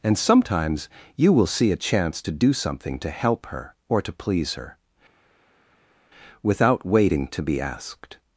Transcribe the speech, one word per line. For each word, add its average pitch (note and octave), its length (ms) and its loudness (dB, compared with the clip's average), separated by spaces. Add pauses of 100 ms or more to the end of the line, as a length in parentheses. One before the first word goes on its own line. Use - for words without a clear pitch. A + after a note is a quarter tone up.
And G#2+ 140 2
sometimes E2 720 2 (260)
you F3+ 160 4
will B2+ 160 6
see A2+ 240 2
a F2 40 2
chance E2+ 460 -2
to - 100 -6
do A#2 220 2
something C#2 480 -6
to D#2+ 100 -6
help A#2 360 -2
her - 280 -12 (140)
or A2 120 0
to - 120 -10
please F2 420 -2
her, - 220 -14 (1700)
without A2+ 420 2
waiting F2+ 440 2
to - 140 -6
be C#2+ 180 -2
asked. - 560 -12 (200)